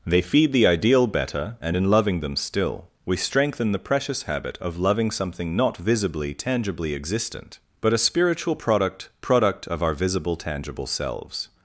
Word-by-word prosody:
They 90 +1 +3
feed 150 - +4
the 125 -4 +6
ideal 115 +9 +5
Better, 115 0 -3
and 85 -3 -2
in 95 +2 +1
loving 105 -4 +4
them 70 -2 -6
still, - - -2 0.2
we 90 - 0
strengthen 130 0 +1
the 100 - 0
precious 140 +5 -2
habit - - -5
of 85 -1 -6
loving 105 +5 +2
something 90 -4 -4
not - - +1
visibly, 85 -8 -1
tangibly 100 - -3
existent, 105 +12 -5 0.2
but 110 0 +3
a - - +3
spiritual 170 +6 +2
product 100 -5 0
product 115 -7 +2
of 85 -2 -5
our 80 -2 +1
visible 90 0 -1
tangible 75 -4 -7
selves. - - -4
100 Hz, 165 wpm, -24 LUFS, 85-120 Hz, 0.2 s, the